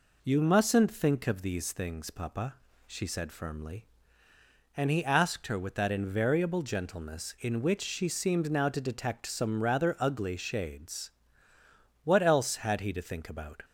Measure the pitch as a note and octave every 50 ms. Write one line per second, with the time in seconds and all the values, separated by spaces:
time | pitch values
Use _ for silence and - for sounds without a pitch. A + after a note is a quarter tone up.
0 | _ _ _ _ _ C3 C3+ D3 D#3 D#3 F3+ G#3+ G#3+ - - A#3 A3 - - -
1 | - D3+ C#3+ C3 - A#2+ G#2+ F#2 F#2 G2 F2+ F2 - - - - F#2 F2 E2 D#2+
2 | D#2+ - _ - E2+ D#2 _ F#2+ A2 C3+ - _ _ - _ _ _ - - -
3 | G#2 F2+ - F2+ E2+ D2+ - - - D#2+ D#2 D#2 D#2 D#2 F2 A2 - _ _ _
4 | _ _ _ _ _ _ - _ _ _ _ _ _ _ _ - C#3+ C#3 D3+ E3+
5 | E3 C3+ C#3 D3+ F3 E3+ - - - - A2+ F#2+ F#2 G2 - - G2+ G2+ G#2 G2
6 | G2+ F#2+ F#2+ A2 A2 B2 D3 E3+ F3+ E3+ F3 F3+ D3+ B2 - G2 F2+ F2 - E2+
7 | D#2+ D#2 D#2 D#2+ - - - _ - B2 A#2 A#2 A#2+ E3 G3+ - - - - -
8 | F#3 E3 - - - F#3+ F3+ F3 D#3+ D3+ D#3 D3 C#3 C#3+ C3 C#3+ C3 C3 A2+ -
9 | - B2 A2+ - - - - - B2 A2 A2 G#2+ A2 A#2 B2 C#3 E3 E3+ E3 -
10 | C3 C#3 C#3 A#2+ G2+ F#2 F2+ F2+ - - - A2 F2+ D#2 C#2+ C#2+ D#2+ - - -
11 | - - _ _ _ _ _ _ _ _ _ _ _ - - _ _ _ _ _
12 | _ D#3 F3+ G#3 F3+ E3+ D#3 C#3 B2+ - - - - A2 G#2 F#2+ G2 G#2 F2 F2+
13 | E2+ - F2+ E2 D#2 - D2+ D#2 D2+ D2+ D2+ - - _